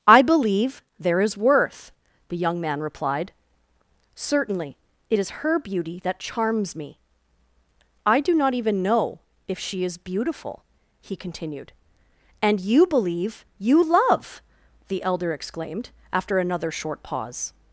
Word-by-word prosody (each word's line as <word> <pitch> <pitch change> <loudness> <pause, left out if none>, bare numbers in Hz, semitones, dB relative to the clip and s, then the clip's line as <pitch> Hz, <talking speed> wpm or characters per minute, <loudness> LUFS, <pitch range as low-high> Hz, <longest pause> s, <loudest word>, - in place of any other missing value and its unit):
"I 220 +4 +13
believe 260 -4 +2 0.2
there 175 0 +2
is 210 0 +2
worth," 260 +7 +3 0.4
the 175 - -5
young 175 0 -1
man 150 -3 -3
replied; 155 +3 -3 0.8
"certainly, 200 - -1 0.3
it 220 - +3
is 195 -2 0
her 320 +2 +2
beauty 180 - -5
that 185 0 -3
charms 220 -5 -1
me. 150 -3 -11 1.1
I 270 - +6
do 350 +4 +2
not 270 -5 +3
even 220 -5 0
know 220 +4 +1 0.3
if 190 -1 -5
she 190 -2 -4
is 180 -1 -3
beautiful," 195 - -5 0.4
he 195 - -8
continued. 165 -5 -10 0.7
"And 210 -2 +3
you 250 - +6
believe 205 - -1
you 260 - +5
love!" 355 +8 +3 0.5
the 190 -1 -4
elder 180 -2 -1
exclaimed 165 - -8 0.2
after 185 +1 +1
another 175 -2 -2
short 155 -1 -6
pause. - - -6
195 Hz, 135 wpm, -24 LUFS, 175-235 Hz, 1.1 s, I